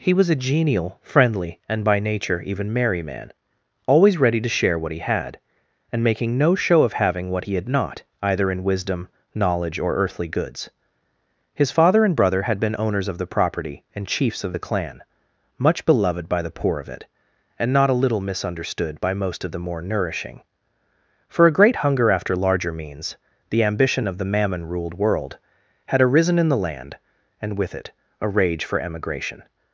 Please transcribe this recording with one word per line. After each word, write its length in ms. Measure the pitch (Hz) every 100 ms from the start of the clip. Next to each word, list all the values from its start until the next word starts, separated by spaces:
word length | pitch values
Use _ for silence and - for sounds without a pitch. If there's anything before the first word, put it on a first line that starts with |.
He 140 | -
was 160 | 180 180
a 100 | 147
genial, 580 | 127 151 160 104 87 -
friendly, 560 | - 147 123 107 85 - -
and 160 | 110
by 160 | 107 101
nature 400 | 107 107 - 87
even 320 | - 98 104
merry 300 | 120 120 90
man, 320 | 78 60 53 - _ _ _ _ -
always 320 | 147 208 175
ready 220 | 123 113
to 80 | 113
share 320 | - 101 85
what 140 | 80
he 60 | 80
had, 380 | - 107 65 - _ _ _ _ _
and 100 | 117
making 360 | 117 113 117 123
no 180 | 156 190
show 280 | - 170
of 100 | 123
having 380 | - 101 87 92
what 140 | 92
he 120 | 101
had 120 | 95 107
not, 360 | 135 85 - _ _
either 300 | 101 95 95
in 120 | 92
wisdom, 460 | 92 95 92 90 87 _ _
knowledge, 460 | 110 95 87 85 82
or 160 | 87
earthly 320 | 78 95 - 85
goods. 420 | 90 69 64 - _ _ _ _ _ _ _ _
His 160 | - 143
father 340 | - 165 214
and 100 | 214
brother 280 | 135 95 92
had 160 | 98 98
been 160 | 107 107
owners 320 | 110 104 95
of 80 | 87
the 80 |
property 600 | 90 - 90 - 78 69 _
and 120 | - 98
chiefs 360 | - 127 -
of 100 | 92
the 80 | 90
clan, 420 | - 104 78 69 - _ _ _ _ _
much 260 | 135 170
beloved 440 | - 131 95 87 85
by 140 | 90
the 80 | 82
poor 300 | - 98 78
of 80 | 65
it, 160 | 64 - _ _ _ _ _
and 160 | 120
not 160 | 139 139
a 120 | 123
little 200 | 127 110
misunderstood 800 | 98 95 90 85 - - 80 78
by 160 | 95
most 300 | 98 98 87
of 80 | 90
the 80 | 85
more 200 | 87 85
nourishing. 600 | 87 107 87 - - - _ _ _ _ _ _ _ _ _
For 180 | - 170
a 60 |
great 340 | 151 214 240 143
hunger 240 | 135 113
after 240 | 95 -
larger 380 | 92 95 92 87
means, 440 | 82 76 71 78 - _ _ _
the 120 | 113
ambition 460 | 107 104 131 - 104
of 100 | 92
the 100 | 98
mammon 360 | 104 104 90
ruled 300 | 82 87 85
world, 440 | 82 107 85 67 - _ _ _ _
had 180 | - 131
arisen 340 | 127 147 165 175
in 120 | 165
the 80 | 127
land, 400 | 87 67 67 - _ _ _ _
and 160 | 107 101
with 160 | 92
it 200 | - - _ _ _
a 60 | 104
rage 380 | 101 90 82
for 160 | - 85
emigration. 640 | 85 82 80 71 - - - _ _